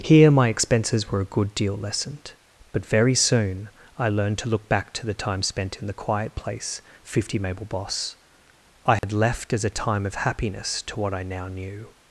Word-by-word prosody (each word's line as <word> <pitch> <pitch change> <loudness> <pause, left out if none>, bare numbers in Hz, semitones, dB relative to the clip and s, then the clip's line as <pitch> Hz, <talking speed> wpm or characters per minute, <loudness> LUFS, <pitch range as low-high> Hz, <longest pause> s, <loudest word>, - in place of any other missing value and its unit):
Here 155 -1 +10
my 130 -3 +7
expenses 110 -1 +2
were 100 - 0
a 95 - -7
good 105 -1 +1
deal 100 -1 -1
lessened; 135 +8 -5 0.4
but - - -3
very 115 +4 +4
soon 105 -5 +3 0.3
I 115 -4 +2
learned 105 0 0
to - - -4
look 110 -1 -2
back 100 - 0
to - - -5
the 105 - -2
time 95 -1 -4
spent 95 -1 -2
in - - -10
the 100 - -6
quiet 110 +1 -3
place - - -6 0.2
fifty - - -2
MABEL 95 +1 -6
BOSS. 95 -1 -4 0.7
I - - +5
had 105 0 -4
left 115 +4 0
as 115 - 0
a 110 - +1
time 100 0 -2
of 95 - -7
happiness - - -2
to - - -7
what 100 -1 -2
I 95 - -4
now 95 0 -8
knew. 95 +4 -11
105 Hz, 200 wpm, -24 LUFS, 100-110 Hz, 0.7 s, Here